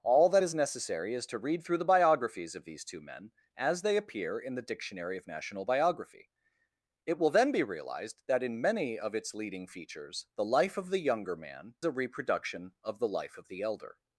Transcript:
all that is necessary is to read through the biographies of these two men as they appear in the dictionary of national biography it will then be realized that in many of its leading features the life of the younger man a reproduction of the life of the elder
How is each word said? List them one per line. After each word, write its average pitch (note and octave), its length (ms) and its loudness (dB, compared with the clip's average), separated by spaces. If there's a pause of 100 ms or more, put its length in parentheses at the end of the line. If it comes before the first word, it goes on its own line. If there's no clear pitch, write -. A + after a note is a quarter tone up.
all C#3+ 260 8
that F#3+ 140 6
is E3+ 140 0
necessary A2+ 600 -2
is A#2+ 120 -4
to A#2 120 -6
read D#3 240 -2
through F3 160 0
the E3 60 -4
biographies D3+ 720 6
of F2 80 -10
these D#2+ 220 -12
two E2 160 -12
men D2 320 -16 (240)
as E3 260 0
they G#3 140 2
appear A2+ 420 -4
in B2+ 160 -8
the B2 80 -4
dictionary F#2+ 540 -6
of F2 100 -10
national F#2+ 380 -8
biography C3+ 640 0 (760)
it E3 140 -2
will D#3+ 120 4
then A#3+ 200 6
be A3 120 2
realized D#2+ 640 -6
that B2+ 160 2
in A#2 180 -4
many D#3+ 380 0
of G#2+ 160 -4
its G#2+ 200 -4
leading F#2+ 320 -8
features D#2 600 -12 (100)
the G#2 80 0
life D3 320 2
of F3+ 140 -6
the F#3+ 100 0
younger A2 340 0
man D2+ 500 -14
a E3 80 2
reproduction G2 840 -4 (100)
of G#2 140 -6
the A2+ 100 2
life E2 300 -4
of F2+ 100 -20
the F#2+ 140 -10
elder G2+ 380 -6 (180)